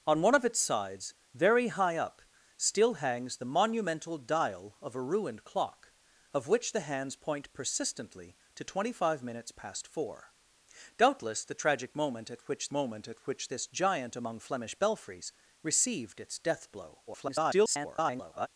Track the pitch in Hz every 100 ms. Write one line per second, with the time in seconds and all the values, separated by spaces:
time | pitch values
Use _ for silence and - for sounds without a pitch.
0 | - 156 185 277 233 - - 117 98 98
1 | - - _ 120 180 240 240 165 185 165
2 | 117 - - _ _ - - 190 233 175
3 | 143 120 127 - 123 156 220 226 190 156
4 | 165 165 120 160 135 92 101 - 139 123
5 | 127 202 170 110 - 190 123 - - _
6 | _ _ _ 143 131 233 - 214 151 135
7 | 135 - - 147 - - 131 - 190 -
8 | 113 95 87 - _ - - 185 220 226
9 | 170 151 123 117 - - 104 - - -
10 | 120 76 - _ _ _ _ - - -
11 | 254 277 110 107 - 147 156 135 123 147
12 | 151 117 113 120 - 139 - 143 135 107
13 | 110 113 - 127 - 123 - 127 185 170
14 | 120 123 117 113 - 135 110 - 208 214
15 | - 90 - _ _ _ 160 - 247 196
16 | 113 - 104 - 165 151 - 101 80 -
17 | - 101 139 135 156 180 214 143 147 -
18 | 160 127 82 - -